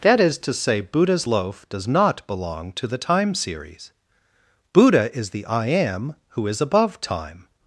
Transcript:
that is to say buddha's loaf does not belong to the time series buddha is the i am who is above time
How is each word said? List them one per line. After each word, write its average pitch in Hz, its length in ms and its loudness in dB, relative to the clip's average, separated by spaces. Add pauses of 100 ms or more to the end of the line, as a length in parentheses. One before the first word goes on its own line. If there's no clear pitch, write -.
that 226 180 6
is 170 200 2
to - 140 -4
say 110 280 -2
buddha's 170 460 0
loaf 98 420 -2
does 98 200 -8
not 170 380 0
belong 87 460 -8
to - 160 -6
the 120 100 -6
time 170 380 -2
series 78 580 -10 (800)
buddha 175 440 6
is 113 160 -6
the 104 140 -8
i 113 220 -2
am 139 460 -2 (160)
who 110 160 -4
is 104 160 -4
above 196 380 2
time 82 480 -10 (180)